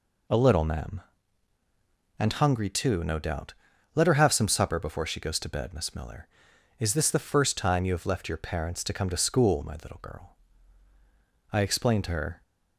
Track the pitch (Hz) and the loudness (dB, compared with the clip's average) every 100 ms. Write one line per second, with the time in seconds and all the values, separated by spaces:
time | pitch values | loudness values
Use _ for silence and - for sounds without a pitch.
0 | _ _ _ 113 131 90 78 78 - 92 | _ _ _ 4 6 6 2 -2 -4 -10
1 | - _ _ _ _ _ _ _ _ _ | -14 _ _ _ _ _ _ _ _ _
2 | _ - 107 - 147 120 101 - 139 92 | _ -4 -2 2 2 2 -2 -2 0 0
3 | 85 78 78 73 - - _ _ _ 147 | -2 -4 -4 -6 -10 -20 _ _ _ 2
4 | 165 143 151 - 104 - 98 82 78 - | 4 6 6 4 0 2 0 0 -4 -6
5 | 80 - 80 78 71 71 62 76 - - | -6 -6 -6 -6 -6 -6 -8 -8 -10 -10
6 | 62 57 - _ _ _ _ _ 110 147 | -14 -16 -20 _ _ _ _ _ -2 0
7 | 147 151 - 147 143 - 95 90 92 90 | 0 0 0 2 2 0 0 2 0 -2
8 | 92 90 - 82 - 87 80 87 - - | -2 -4 -4 -8 -6 -4 -4 -6 -8 -4
9 | 92 87 - 131 113 73 76 76 - - | -4 -2 0 2 2 2 -4 -12 -14 -16
10 | - 50 - _ _ _ _ _ _ _ | -16 -16 -20 _ _ _ _ _ _ _
11 | _ _ _ _ _ 107 101 - 123 107 | _ _ _ _ _ 0 0 2 2 2
12 | 92 85 76 82 _ _ _ | 0 -4 -4 -8 _ _ _